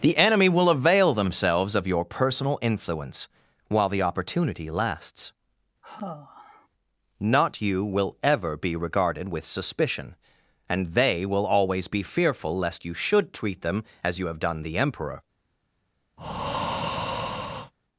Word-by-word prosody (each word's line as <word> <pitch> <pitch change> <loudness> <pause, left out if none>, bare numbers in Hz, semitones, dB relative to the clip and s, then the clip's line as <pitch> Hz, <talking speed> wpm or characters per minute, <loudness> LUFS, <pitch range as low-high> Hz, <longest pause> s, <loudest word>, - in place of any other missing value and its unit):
The 155 +2 +4
enemy 200 +1 +7
will 180 0 +5
avail 170 +4 +5
themselves 95 -1 +2
of 100 -3 +1
your 90 -2 0
personal 135 +8 +1
influence, 85 - -3 0.4
while 105 -1 +3
the 100 0 -2
opportunity 90 - -2
lasts; - - -3 1.9
not 110 +5 +2
you 100 -1 0
will 100 -1 -2
ever 90 - +1
be 85 +2 -3
regarded 85 +2 -1
with 80 -3 -6
suspicion, - - -1 0.5
and 90 -2 -2
they 90 +3 +3
will 100 +1 0
always 95 -2 +2
be 100 -1 -3
fearful 110 - -1
lest 85 -2 -1
you 85 0 -7
should 205 - +2
treat 100 -5 -4
them 100 +6 -3 0.2
as 85 +1 0
you 95 - -3
have 80 -1 -7
done 80 -2 -2
the 80 +1 -7
Emperor. 140 +3 -2
100 Hz, 125 wpm, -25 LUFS, 85-130 Hz, 1.9 s, enemy